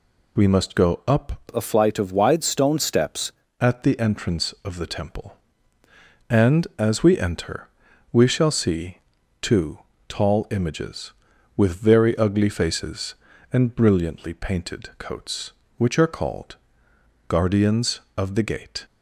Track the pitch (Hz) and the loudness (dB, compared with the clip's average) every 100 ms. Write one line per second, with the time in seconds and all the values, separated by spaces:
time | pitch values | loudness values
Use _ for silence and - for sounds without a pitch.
0 | _ _ _ - 101 95 - - 90 - | _ _ _ 2 4 4 0 0 0 0
1 | - 143 - - - 117 - 110 107 107 | -2 -2 -2 -14 -8 -8 0 2 2 0
2 | 95 95 107 160 - - 139 156 - 92 | -4 2 2 2 -2 -2 0 0 -2 -2
3 | 76 - - _ _ _ 123 120 143 - | -2 -6 -12 _ _ _ -2 0 -2 0
4 | 110 101 - 85 - - 101 87 80 - | -2 -2 -4 -4 -6 -8 -12 -10 -10 -10
5 | 76 - - - _ _ _ _ _ - | -12 -14 -16 -20 _ _ _ _ _ -20
6 | - _ _ 117 117 160 165 - 107 110 | -20 _ _ 4 6 4 0 -2 -2 4
7 | 165 185 87 80 - - - _ _ _ | 4 4 -2 -6 -10 -14 -16 _ _ _
8 | _ 117 127 - 156 - - 82 87 - | _ 4 4 4 0 0 -4 -4 -8 -16
9 | _ _ _ _ - 104 76 - _ _ | _ _ _ _ 0 0 0 -10 _ _
10 | _ - 101 104 - 104 85 71 - - | _ -2 0 0 -2 -4 -4 -6 -12 -12
11 | - _ _ _ _ - 98 87 110 113 | -18 _ _ _ _ 0 0 2 4 6
12 | 113 - 107 104 104 - 85 - 78 - | 4 2 0 2 0 0 -4 -2 -8 -10
13 | - - _ _ _ 127 123 117 113 92 | -14 -14 _ _ _ 0 0 2 4 4
14 | 82 80 85 85 - 92 - - - - | 0 -6 -12 -10 -6 -6 -6 -14 -16 -18
15 | - - - - - _ _ _ 117 - | -14 -14 -12 -12 -12 _ _ _ 0 2
16 | 160 - 69 50 - - _ _ _ _ | 0 0 -6 -6 -16 -20 _ _ _ _
17 | _ _ _ 82 90 101 104 110 120 - | _ _ _ 0 2 2 2 0 -2 -6
18 | _ - 95 101 107 71 - - - _ | _ -8 -4 -2 -2 -6 -10 -18 -18 _